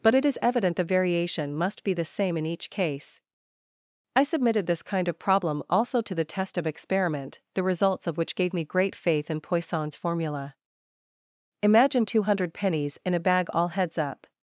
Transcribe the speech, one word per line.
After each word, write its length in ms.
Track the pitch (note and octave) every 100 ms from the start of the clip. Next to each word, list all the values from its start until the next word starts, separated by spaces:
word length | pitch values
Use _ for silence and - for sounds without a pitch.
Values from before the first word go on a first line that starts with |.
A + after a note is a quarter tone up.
But 120 | A3+
it 100 | C4
is 140 | C#4+ -
evident 360 | A#3+ B3 F#3+ E3+
the 60 |
variation 680 | E3+ F#3 F#3 E3+ E3+ - C#3+
must 300 | D3 F#3 -
be 100 | G#3
the 120 | E3+
same 320 | E3 - F#3+ E3
in 80 |
each 240 | D#3 E3+ -
case. 520 | - E3+ C#3+ - - _ _ _ _ _ _ _ _ _
I 80 | -
submitted 420 | C#4+ D#4 A#3+ A3
this 160 | F3 E3+
kind 260 | - F#3+ F3
of 120 | E3
problem 440 | - F#3+ F3 D3 -
also 320 | F#3+ A3 B3
to 140 | -
the 100 | E3
test 320 | D#3+ - F#3+ -
of 100 | D#3
experiment, 760 | - - F#3+ F3+ D3 C3+ - _
the 100 | -
results 440 | F#3 F3+ G3 F#3 -
of 100 | D#3
which 180 | E3
gave 180 | - F3+
me 120 | F3
great 300 | D3+ F#3 F#3+
faith 340 | - F3+ D3+ -
in 100 | D#3
Poisson's 560 | - E3+ - E3 D3+
formula. 600 | - F3 E3+ D#3+ D3 C#3 - _ _ _ _ _ _ _ _ _ _
Imagine 440 | G#3 G#3+ C#4 B3+ A3
two 180 | A3
hundred 300 | G3+ G3 F3
pennies 440 | - G3 D#3 C#3+ -
in 100 | F#3
a 60 | F3
bag 280 | E3+ F3+ F3+
all 160 | - F3
heads 300 | F3 F3+ -
up. 280 | C#3+ - - _